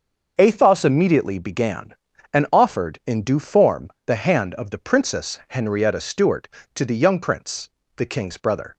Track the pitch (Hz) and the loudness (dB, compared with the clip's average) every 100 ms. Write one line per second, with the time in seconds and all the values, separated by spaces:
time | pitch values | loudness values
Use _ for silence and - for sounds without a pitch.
0 | _ _ _ - 208 214 220 190 151 139 | _ _ _ 4 4 6 4 4 2 2
1 | 185 147 - 98 95 90 113 69 - - | 4 2 2 -6 -6 -4 -4 -4 -12 -20
2 | _ _ _ 143 - 180 247 - 85 - | _ _ _ -2 2 2 2 0 -6 -8
3 | - 113 101 147 - 202 156 71 65 _ | -6 -4 0 -2 2 4 4 2 -10 _
4 | - 113 165 156 92 85 107 101 - 269 | -6 -2 0 0 -2 -8 -10 -12 0 0
5 | - 87 - - _ 131 110 104 107 92 | 0 -8 -8 -14 _ -6 -4 0 0 -2
6 | - - 196 90 - - _ - 120 117 | -8 0 0 0 -8 -20 _ -6 -4 0
7 | 175 180 - 98 - - - _ _ - | 0 0 -4 -6 -8 -14 -16 _ _ -10
8 | 123 139 92 - 117 104 - | -6 -6 -8 -6 -4 -4 -6